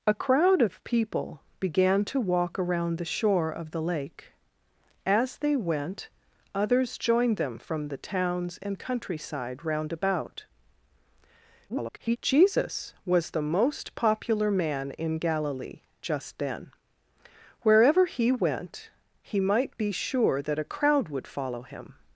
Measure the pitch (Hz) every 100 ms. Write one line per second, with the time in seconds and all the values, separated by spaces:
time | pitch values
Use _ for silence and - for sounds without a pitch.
0 | - 208 - 269 359 370 220 - - 233
1 | 220 147 143 151 _ _ 185 151 185 196
2 | 208 277 190 180 175 - 175 175 170 165
3 | 170 - 214 190 160 165 156 165 160 165
4 | 139 - - _ _ _ _ _ _ _
5 | - 208 254 - 294 285 170 151 147 196
6 | - _ _ _ _ 196 208 254 254 -
7 | - 233 247 202 139 117 - 160 147 139
8 | - 190 180 180 175 - 202 196 - 247
9 | - 156 - 147 123 131 160 151 156 165
10 | 190 180 120 - - _ _ _ _ _
11 | _ _ _ _ _ _ _ 247 226 -
12 | - 233 - 269 392 - 175 - - _
13 | - 175 - 156 151 170 269 - - -
14 | 226 214 - 214 214 196 160 139 139 -
15 | 160 160 165 156 151 135 123 - _ _
16 | - 147 - - 143 90 - _ _ _
17 | _ _ - - - _ 220 214 240 320
18 | 359 - 233 254 170 127 175 - - _
19 | _ _ - 202 190 214 269 - 208 -
20 | - 254 214 135 156 147 147 - 294 294
21 | 160 139 - - 131 120 123 - - -
22 | _